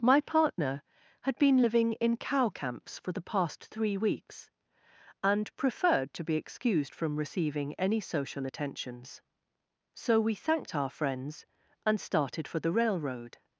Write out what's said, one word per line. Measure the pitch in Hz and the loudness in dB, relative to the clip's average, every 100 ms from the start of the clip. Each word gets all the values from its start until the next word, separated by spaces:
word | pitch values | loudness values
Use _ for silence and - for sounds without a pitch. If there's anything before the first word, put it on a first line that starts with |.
My | 226 294 | 6 4
partner | - 311 320 - 139 139 _ _ _ _ | 4 2 2 0 -2 -2 _ _ _ _
had | - 247 | -6 2
been | 277 262 | 4 6
living | 240 233 226 | 4 4 2
in | - 233 233 | 2 0 0
cow | - 277 233 | -2 0 0
camps | - 131 123 - - | 0 -6 -6 -12 -10
for | - | -6
the | 175 - | -6 -2
past | 202 165 - | 0 0 -4
three | - 220 220 196 | -14 -4 -2 0
weeks, | 214 143 - - - _ _ _ _ _ - _ | 0 -2 -6 -20 -20 _ _ _ _ _ -20 _
and | 196 208 208 - | 0 0 -2 0
preferred | 269 - 359 175 139 | -2 2 2 2 0
to | - | -6
be | 165 156 | -2 -2
excused | - - 240 180 139 | -2 -4 0 2 0
from | - 160 147 | -4 -2 -2
receiving | 147 190 156 147 143 | -2 -2 -2 -2 -6
any | - 190 220 | -2 -2 -2
social | - 151 135 139 | -2 -4 -4 -6
attentions. | 131 - 143 - 131 123 127 - _ _ _ _ _ _ _ | -6 -4 -6 -6 -10 -12 -14 -18 _ _ _ _ _ _ _
So | - - 226 | -8 2 4
we | 220 | 4
thanked | 208 - 320 - 156 | -2 0 0 0 -2
our | 135 | -2
friends | - 143 131 135 - - _ _ _ - | -2 -2 -2 -6 -10 -18 _ _ _ -2
and | 214 | -2
started | - 170 139 - 147 | 0 0 0 -6 -6
for | 160 | -4
the | 160 | -2
railroad. | 196 233 185 147 127 120 - _ | 0 0 -2 -4 -6 -10 -18 _